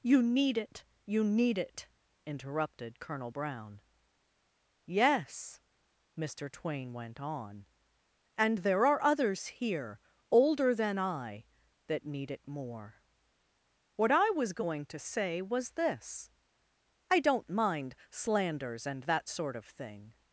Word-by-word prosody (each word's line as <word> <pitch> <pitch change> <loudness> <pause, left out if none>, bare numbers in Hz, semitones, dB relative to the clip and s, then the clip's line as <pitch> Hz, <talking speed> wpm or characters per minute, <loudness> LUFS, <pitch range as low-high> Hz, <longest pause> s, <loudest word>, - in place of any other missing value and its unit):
You 255 +1 +7
need 255 +1 +3
it, 220 -2 -5 0.2
you 220 +1 +1
need 220 0 +3
it," - - -6 0.4
interrupted 140 -4 -5
Colonel 135 -6 -7
Brown. 120 -6 -8 1.0
"Yes," 240 - +2 0.6
Mister 155 -2 -6
Twain 140 -4 -7
went 115 0 -11
on, 115 -10 -8 0.7
"and 220 0 +4
there 195 +5 +4
are 290 +1 +5
others 275 -10 +2
here 145 - -3 0.3
older 265 +1 +6
than 215 -4 0
I 125 - -4 0.4
that 155 -1 -3
need 140 -1 -7
it 140 - -10
more. 120 -7 -11 1.0
What 225 +4 +4
I 365 +9 +7
was 260 - 0
going 155 -4 -3
to 155 +2 -11
say 185 -1 -2
was 245 +6 -3
this: 330 -1 -3 0.8
I 370 - +8
don't 285 -7 +2
mind 170 - -1
slanders 150 - -2
and 135 -2 -6
that 160 +3 +1
sort 140 -8 -4
of 110 - -12
thing. 110 -4 -14
165 Hz, 125 wpm, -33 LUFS, -, 1.0 s, I